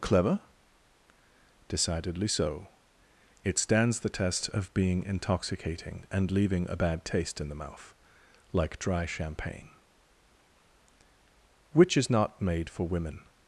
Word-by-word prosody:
"Clever?" - - +4 1.3
"Decidedly 90 +4 0
so; 75 -7 0 0.8
it - - -1
stands 115 +1 +4
the 110 - -1
test 90 -4 0
of 105 -2 -4
being 90 -2 +2
intoxicating 90 -3 -4
and 95 -1 0
leaving 95 -2 +2
a - - -5
bad 85 -2 0
taste - - -2
in 75 - -5
the 75 - -9
mouth, 75 -1 -13 0.6
like - - 0
dry 85 -3 -1
champagne." 80 -3 -7 2.0
"Which 175 +1 +8
is 130 -3 +4
not 110 -4 +2
made 85 -6 -1
for 90 -2 -4
women." 85 -4 -5
90 Hz, 120 wpm, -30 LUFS, 85-105 Hz, 2.0 s, Which